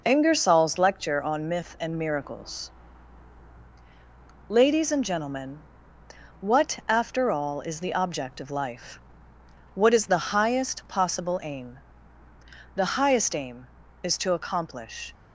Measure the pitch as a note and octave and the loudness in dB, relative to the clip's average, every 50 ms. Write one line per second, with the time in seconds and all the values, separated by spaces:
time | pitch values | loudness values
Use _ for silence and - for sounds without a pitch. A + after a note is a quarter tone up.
0 | _ A3+ B3+ D4 D4+ D#4+ D#4+ D4 - F#3+ E3+ E3 D#3+ D#3 - - F3+ G3 F#3+ - | _ 4 4 6 6 4 4 4 4 6 6 6 6 4 2 2 2 2 2 0
1 | - E3 D3 C#3+ - D3+ D#3 D3+ D3+ D#3+ F3 F3 E3 - - - E3 D#3+ E3 D#3+ | -4 -2 -2 -2 -2 -2 -4 -2 -2 -4 -4 -4 -6 -8 -10 -8 -6 -6 -4 -4
2 | D#3+ D#3 D3+ C#3+ C3+ - A#2 A2 G#2+ - - - - - - - - - - - | -2 -2 -2 -4 -4 -8 -14 -14 -12 -14 -12 -12 -14 -14 -16 -20 -20 -20 -20 -20
3 | - - - - - - - - - - - - - - - - - - - - | -20 -20 -20 -20 -20 -20 -20 -20 -20 -20 -20 -20 -20 -20 -20 -20 -20 -20 -20 -20
4 | - - - - - - - - - - G3+ A#3 B3+ D4 D4 D#4 D#4+ D4 D#4 C#4+ | -20 -20 -20 -20 -20 -20 -20 -20 -10 2 6 6 6 6 4 2 0 0 0 -2
5 | A#3+ F#3+ F3+ D#3+ D3+ C#3 C#3 C3+ C3+ C3+ C#3 D3+ - - - - - - - - | 0 -2 -2 -4 -4 -6 -8 -8 -8 -10 -12 -14 -18 -20 -20 -20 -20 -20 -20 -20
6 | - - - - - - - - F#3+ G3 A#3 C#4 D#4 - - - - - A3 A#3 | -20 -20 -20 -20 -20 -20 -18 -10 0 4 4 4 4 2 -4 -8 -2 0 0 0
7 | A#3 - - C4 B3+ A#3+ E3+ D3 D3 D3 C#3+ C#3+ - E3 D#3+ D3+ F3+ F3+ - F#3 | 0 -2 -2 0 0 0 0 0 -2 -2 -4 -6 -6 -8 -8 -6 -6 -4 -2 -2
8 | F#3 F3+ D#3+ D#3+ C3+ B2+ - - C#3 C3 C#3+ C#3+ C#3 B2+ A#2 A#2+ - - - - | -2 -2 -2 -6 -6 -6 -8 -12 -10 -6 -4 -4 -4 -4 -8 -12 -16 -20 -20 -20
9 | - - - - - - - - - - - - - - - F#3+ G3+ A3+ A#3 A3+ | -20 -20 -20 -20 -20 -20 -20 -20 -20 -20 -20 -20 -20 -12 0 4 4 6 6 4
10 | G#3 - F#3+ E3 - - - G#3 G#3+ A#3 B3 C4 C4 - - - - - - G3+ | 4 2 0 0 0 0 2 2 2 2 2 0 -2 -4 -8 -12 -12 -6 0 0
11 | F#3 F3 - - F3 F3+ F3 F#3 - D#3 C#3+ C3+ B2 B2 B2 C3+ - - - - | 0 0 0 -6 -4 -4 -4 -4 -4 -8 -10 -10 -12 -14 -16 -20 -20 -20 -20 -20
12 | - - - - - - - - - - - - - - - F#3+ F#3+ F3+ - A#3+ | -20 -20 -20 -20 -20 -20 -20 -20 -20 -20 -20 -20 -20 -8 -2 -2 -2 0 2 2
13 | C#4 C#4+ C4+ A3+ G3 - - D3+ C3+ B2+ A#2+ B2 B2+ - - - - - - - | 4 4 4 4 2 -2 -4 -4 -6 -8 -12 -16 -18 -20 -20 -20 -20 -20 -18 -8
14 | - F3+ E3+ - - F#3+ F3 E3 - - G3 F3 E3 - - B2 A2+ - - - | -4 -4 -4 -2 0 0 0 0 -2 -4 -4 -4 -4 -4 -10 -14 -14 -12 -14 -14
15 | - - - - - - | -14 -14 -16 -20 -20 -20